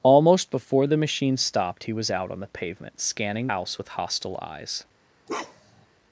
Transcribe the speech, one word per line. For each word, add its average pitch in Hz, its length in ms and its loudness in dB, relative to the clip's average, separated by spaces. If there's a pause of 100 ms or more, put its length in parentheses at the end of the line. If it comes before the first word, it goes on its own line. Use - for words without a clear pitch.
Almost 156 460 8
before 135 380 0
the 156 100 2
machine 139 400 0
stopped 92 460 -2
he 113 100 -6
was 110 160 -4
out 92 220 -4
on 90 80 -10
the 98 80 -10
pavement, - 520 -10
scanning 110 500 -4
house 92 300 -6
with - 100 -10
hostile - 520 -6
eyes. 73 440 -12 (1300)